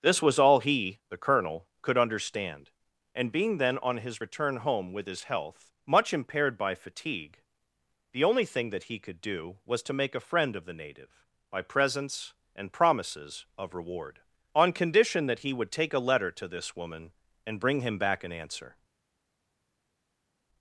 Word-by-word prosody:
This 185 0 +6
was 145 -2 +4
all 140 0 +9
he 115 -9 +1
(the - - -10
colonel) 80 +1 +1 0.2
could 125 - +1
understand 100 -10 -1 0.4
and, 125 -2 -2
being 215 - +1
then 130 -2 +2
on 125 -1 -1
his 115 -2 -8
return 140 -3 -3
home 95 -5 -2
with 105 0 -8
his 95 -2 -8
health - - -6
much - - +5
impaired - - 0
by - - -1
fatigue, 75 -1 -8 0.7
the 130 - -1
only 235 0 +5
thing 115 - -3
that - - -6
he 115 -4 -8
could 90 -4 -14
do 90 -3 -7
was 120 -1 -2
to - - -6
make 135 -1 -1
a - - -3
friend 155 -9 +1
of 90 -5 -10
the 90 - -10
native 75 -3 -17 0.2
by - - -4
presents 140 0 -1 0.2
and 100 0 -10
promises 75 - +1
of - - -10
reward 90 0 -10 0.3
on 180 - +7
condition 175 - +4
that 120 - -1
he 140 -1 -3
would 125 - -4
take 160 0 -1
a 125 - 0
letter 130 0 +3
to - - -10
this - - -9
woman 80 -1 -11 0.3
and 110 -2 -7
bring 135 +3 +2
him 115 -5 -3
back 95 -1 0
an 90 - -9
answer. 80 -3 -11
120 Hz, 175 wpm, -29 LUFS, 90-140 Hz, 0.7 s, all